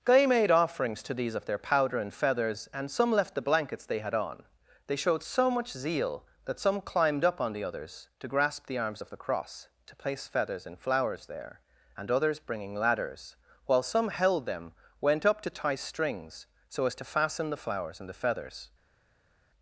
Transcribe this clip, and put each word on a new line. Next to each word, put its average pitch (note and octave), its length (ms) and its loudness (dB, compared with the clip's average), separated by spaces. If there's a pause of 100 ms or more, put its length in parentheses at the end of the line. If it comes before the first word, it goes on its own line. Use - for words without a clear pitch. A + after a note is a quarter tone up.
Guy C4 220 8
made A#3 240 4
offerings D3+ 540 4
to - 100 -6
these A#2+ 220 -2
of G#2 100 -2
their G#2 140 -2
powder C3 400 2
and G2+ 120 -2
feathers, A#2 640 0
and C#3 160 -6
some A#3+ 220 2
left G#3 240 0
the C#3 60 -2
blankets C#3+ 440 0
they A2 140 -2
had G#2+ 160 -4
on. F2+ 280 -2 (440)
They - 80 0
showed D#3+ 260 0
so B3+ 300 2
much A#3+ 200 -2
zeal B2+ 540 -2 (200)
that C3 140 -4
some G3 220 2
climbed D#3 420 2
up F3 160 2
on A2 140 0
the G#2 100 -4
others E2 460 -8 (100)
to - 80 -10
grasp C#3 380 0
the B2+ 140 -4
arms A2 240 -4
of - 80 -10
the G2+ 80 -12
cross, - 500 -4 (200)
to - 100 -20
place - 320 -6
feathers G2+ 360 -2
and F2 140 -12
flowers B2+ 460 -2
there; D2+ 340 -12 (380)
and G2+ 140 -6
others C#3+ 280 2
bringing G2+ 360 -8
ladders, G#2 640 -2 (280)
while B2+ 160 4
some A3+ 280 0
held F3+ 360 2
them, E2+ 280 -6 (280)
went D3+ 240 2
up G#3 160 4
to - 80 -4
tie - 260 -2
strings, A2+ 680 -8 (240)
so C3+ 160 -2
as B2 80 0
to - 120 -12
fasten D#3 440 -2
the D3 80 -4
flowers F2+ 420 -6
and F#2+ 80 -12
the F2+ 60 -10
feathers. G#2+ 560 -4 (920)